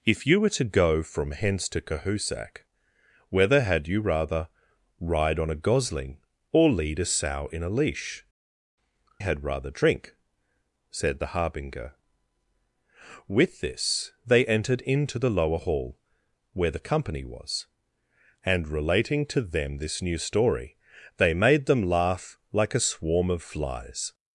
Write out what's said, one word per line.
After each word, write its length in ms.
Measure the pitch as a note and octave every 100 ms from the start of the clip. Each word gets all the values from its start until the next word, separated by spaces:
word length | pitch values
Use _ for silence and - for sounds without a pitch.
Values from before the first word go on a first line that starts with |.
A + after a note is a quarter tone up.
If 220 | - G#2
you 160 | C3 F#3+
were 80 | G#3
to 140 | -
go 400 | A#2+ G2 E2+ D#2+
from 260 | D#2+ - D2
hence 400 | C#2+ G#2 G2 -
to 120 | E2
Cahusac, 840 | - D#2 F#2+ G#2 - A#1+ A1 - _ _ _ _ _ _ _
whether 320 | F#2 G2 C#3+
had 260 | G#2+ E2 D2+
you 140 | G2+
rather, 480 | G#2+ D#2+ D#2 E2 D#2+ _ _ _ _ _
ride 380 | E2+ D#2+ D#2 D#2+
on 140 | D#2+
a 40 |
gosling 640 | D#2 G2+ C3 B2 D2 C2+ C#2 _ _ _
or 200 | D#3+ D#3+
lead 260 | F#2+ D#2 D2+
a 80 |
sow 420 | F2 - D2 C#2+ D2
in 100 | D#2+
a 80 | E2+
leash? 560 | A2+ D3+ - - - _ _ _ _ _ _ _ _ _ _
had 260 | G2 D2
rather 260 | C#2+ C2+ C2+
drink, 460 | - D#3 G2+ - _ _ _ _ _ _ _ _
said 300 | - D#2+ C2+
the 100 | -
harbinger. 680 | F2+ E2 D2+ C#2 C2 A#1+ _ _ _ _ _ _ _ _ _ _ _ - - -
With 320 | F#2+ E2+ -
this 520 | C#2 B1+ - - - _
they 220 | A#2 B2 B2+
entered 360 | A2 G#2+ B2+
into 360 | - C#3 D3 A#2+
the 140 | B2+
lower 260 | F#2+ D#2+ D#2+
hall, 400 | - D2 B1+ - _ _ _ _ _
where 180 | F#2 E2+
the 160 | D2+ -
company 360 | D#3 A#2+ D2
was, 420 | B1+ A#1 - - - _ _ _ _ _ _ _
and 240 | - F#2 D2+
relating 580 | D2+ D2+ F#2+ - D3 D3
to 140 | C#3+
them 380 | G2+ D#2+ C#2+ C#2+
this 200 | D2+ -
new 200 | F2+ E2
story, 580 | - G#2 A#2 C2+ C2 _ _ - - -
they 160 | F2+
made 320 | E2 A2+ D3+ C3+
them 240 | C3+ F#2
laugh 480 | F2 F2 F#2 - - _
like 240 | G#2 G#2+ -
a 120 | -
swarm 440 | - D#2+ E2+ F2+
of 100 | F2
flies. 720 | - D#2 C#2 A#1+ A#1+ - - _ _